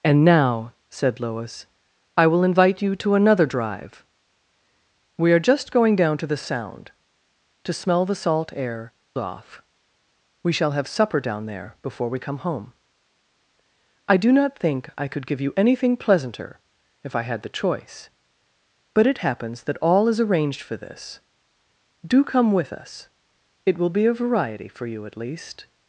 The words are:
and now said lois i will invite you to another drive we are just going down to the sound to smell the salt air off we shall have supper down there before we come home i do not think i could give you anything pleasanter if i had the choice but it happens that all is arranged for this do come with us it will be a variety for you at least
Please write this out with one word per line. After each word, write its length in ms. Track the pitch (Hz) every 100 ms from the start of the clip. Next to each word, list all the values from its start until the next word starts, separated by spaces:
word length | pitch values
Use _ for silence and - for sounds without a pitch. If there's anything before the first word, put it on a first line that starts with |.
and 220 | 151 147
now 480 | 165 170 131 117 117 _ _
said 300 | - 135 117
lois 480 | 117 113 117 - - _ _ _ _ -
i 80 | 165
will 160 | 170
invite 380 | 185 180 185 190
you 140 | 196 196
to 160 | 208
another 320 | 202 208 202
drive 600 | 147 127 110 101 - - _ _ _ _ _ _ _ _ _ _ _ -
we 140 | 170
are 80 | 170
just 320 | 170 285 -
going 240 | 247 226
down 220 | 196 165 151
to 80 | 147
the 100 | 147
sound 540 | - 131 104 - - _ _ _ _ _ _ _
to 100 | -
smell 340 | 165 185 175 185
the 80 |
salt 360 | 202 170 160 160
air 400 | - 127 117 113 _ _ 131
off 420 | 98 110 - - _ _ _ _ _ _ _ _
we 80 | 175
shall 180 | 156 151
have 160 | 143 135
supper 320 | - 214 151
down 280 | 123 107 107
there 280 | 98 95 -
before 260 | 135 - 117
we 100 | 127
come 200 | 143 139
home 360 | 175 135 113 _ _ _ _ _ _ _ _ _ _ _ _ _ -
i 100 | 185
do 140 | 220
not 260 | 269 277 -
think 340 | 165 131 - -
i 120 | 139
could 180 | 143 127
give 140 | 131
you 120 | 139 190
anything 400 | 214 254 247 247
pleasanter 640 | - 185 127 - 90 - _ _ _ _
if 140 | 135 120
i 60 |
had 200 | 117 113
the 140 | 107 -
choice 540 | 190 120 - - - _ _ _ _ _ _ _ _
but 140 | 220 226
it 120 | 269
happens 460 | 160 120 113 120
that 120 | - 143
all 280 | 165 190 226
is 140 | 220
arranged 400 | 220 175 151 135
for 160 | - 110
this 420 | - - - - _ _ _ _ _ _ _ _ 165
do 160 | 254
come 300 | 277 254 226
with 200 | 190 147
us 360 | - - - - _ _ _ _ _ -
it 120 | 170
will 120 | 175
be 160 | 185 220
a 60 |
variety 560 | 233 240 233 123 107 107
for 180 | - 120
you 180 | 110
at 120 | 107 110
least 500 | 117 165 - - - _